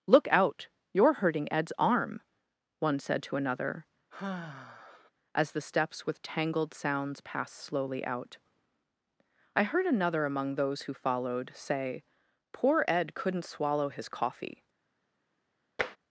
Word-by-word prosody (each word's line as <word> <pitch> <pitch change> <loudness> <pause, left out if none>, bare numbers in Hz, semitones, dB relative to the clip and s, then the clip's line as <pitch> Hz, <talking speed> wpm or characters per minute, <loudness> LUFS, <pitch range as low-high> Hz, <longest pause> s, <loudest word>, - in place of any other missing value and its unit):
"Look 270 +3 +9
out, - - +5 0.3
you're 310 - +8
hurting 165 - +1
Ed's 160 +1 0
arm," - - +3 0.6
one 150 -3 +1
said - - -1
to - - -4
another, 140 +4 -2 1.5
as 155 -1 +2
the 155 - -3
steps 155 +1 -1
with 155 - -4
tangled 160 -1 -1
sounds 140 -1 -2
passed - - -6
slowly 135 -2 -4
out. 125 0 -5 1.2
I 200 - +5
heard 355 - +2
another 175 - +3
among 140 -1 -2
those 140 0 -1
who 140 - -6
followed 125 -1 -2
say, 135 -3 -4 0.5
"Poor 295 +4 +4
Ed 170 0 +2
couldn't 185 -2 -2
swallow 145 -1 0
his - - -9
coffee." - - -5
150 Hz, 125 wpm, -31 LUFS, 140-165 Hz, 1.5 s, Look